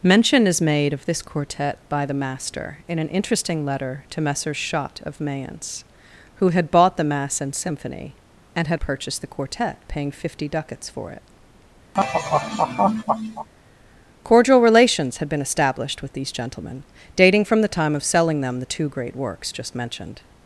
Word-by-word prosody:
Mention 225 +5 +7
is 175 -1 +3
made 145 -2 +2
of 140 - -8
this 170 -2 -2
quartet 145 -1 -5
by 145 -1 -2
the 140 - -5
master 135 +2 -6
in 170 -1 -4
an 160 0 -2
interesting 185 -3 -1
letter 135 -1 -5
to - - -8
Messrs 150 0 -2
Schott 160 -4 -4
of 150 - -11
Mayence, 140 -3 -7 0.5
who 190 - +3
had 175 -4 +1
bought 180 +1 +6
the 170 - +1
mass 140 -2 -1
and 140 -1 -6
symphony, 150 0 -7 0.4
and 170 -1 -1
had 165 0 -1
purchased 140 -4 -5
the - - -9
quartet, 195 - -6
paying 145 -1 -5
fifty 150 0 -8
ducats 155 +1 -7
for - - -11
it. - - -18 3.0
Cordial 245 +2 +8
relations 230 - +6
had 155 - -5
been 155 -2 -2
established 135 0 -1
with 135 - -10
these 135 +1 -6
gentlemen, 130 +2 -9 0.3
dating 190 +3 +7
from 220 +2 +3
the 210 - +2
time 155 -3 0
of 145 - -5
selling 165 -4 +3
them 125 -1 -4
the 130 - -7
two 150 +2 -3
great 130 -3 -8
works 135 -1 -6
just - - -9
mentioned. 120 -1 -9
150 Hz, 165 wpm, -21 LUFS, 140-175 Hz, 3.0 s, Cordial